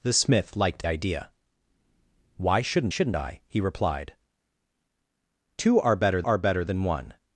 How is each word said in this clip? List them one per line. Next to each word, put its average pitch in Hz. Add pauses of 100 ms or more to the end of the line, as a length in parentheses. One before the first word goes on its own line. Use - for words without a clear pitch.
The 123
Smith -
liked 98
idea. 82 (1040)
"Why 92
shouldn't 120
shouldn't 110
I?" 71
he 110
replied. 82 (1400)
"Two 233
are 113
better 92
are 107
better 90
than 92
one." 82 (220)